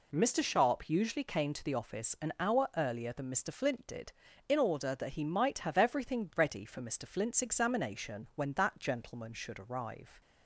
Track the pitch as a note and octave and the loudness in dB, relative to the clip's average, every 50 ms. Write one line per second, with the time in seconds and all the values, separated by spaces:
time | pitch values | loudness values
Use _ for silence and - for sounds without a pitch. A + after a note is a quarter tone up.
0 | _ _ C#3+ D3 G#3+ B3+ - E4 D4 - - F3 C3+ B2 - - - - D3+ F3+ | _ _ 2 2 4 4 4 0 0 2 4 6 6 6 4 2 0 0 2 2
1 | A3 A3 - D4 C4+ - - D#3+ D3 C#3+ D3 - - D#3 C3+ A#2+ A2 - - A2 | 2 2 -2 -4 -6 0 0 0 0 0 -2 -2 -2 -2 -2 -2 -2 -4 -8 -6
2 | A2+ - - _ D#3 D#3+ - - F3 G3 A3+ C4 C4+ - - E3 D3+ B2+ A#2 A#2+ | -6 -6 -6 _ -4 -4 -2 0 0 4 4 4 2 2 0 0 0 0 0 -2
3 | A#2 A#2+ A#2+ - C3+ C3 C3 - - - - - B3+ C#4+ C4+ - - - - - | -4 -6 -6 -6 -6 -4 -4 -4 -4 -4 -6 0 0 0 0 -2 -8 -10 -10 -10
4 | - - - _ - - - - _ - C#4 D4+ C4+ G3 D#3+ C#3 C#3+ C3 C3+ - | -10 -12 -16 _ -20 -20 -20 -20 _ 2 4 4 4 4 2 2 0 -2 -2 -2
5 | - C3+ - D#3+ D3+ D3+ E3+ G3 B3 C#4 - - - E3 C#3+ - G#3+ A#3+ - C#4+ | -4 -4 -2 -2 -2 0 2 2 2 2 0 -2 -6 2 6 6 6 6 4 -2
6 | A#3+ - C4 A#3+ G#3+ E3 - - D#3+ C#3 - G2 G2+ - - - B2 A2+ - - | -2 -2 -4 -4 -4 -4 2 2 2 2 2 -8 -10 -10 -10 -10 -8 -8 -8 -8
7 | - - - F3+ G#3+ A#3+ B3+ - C4 A3+ - - A#3 A#3+ B3+ A#3 D3 G#2+ G2 - | -10 -6 -2 -2 -2 0 0 -2 0 0 0 0 2 2 2 0 -2 -2 -4 -8
8 | - - G#2+ G2+ A2+ - _ - C#3+ C#3 C3+ - F#3+ - - - - - B2+ A#2 | -8 -8 -8 -8 -10 -10 _ -2 -2 0 2 2 2 2 0 -2 -2 -2 -2 -2
9 | - - - A#2+ A2+ A2+ A2 - - - A2+ - G2 A#2 B2 B2+ A#2+ A2 - - | -4 -10 -10 -10 -10 -10 -8 -10 -10 -10 -10 -10 -8 -6 -4 -4 -4 -6 -8 -10
10 | - - - - _ _ _ _ _ | -14 -20 -20 -20 _ _ _ _ _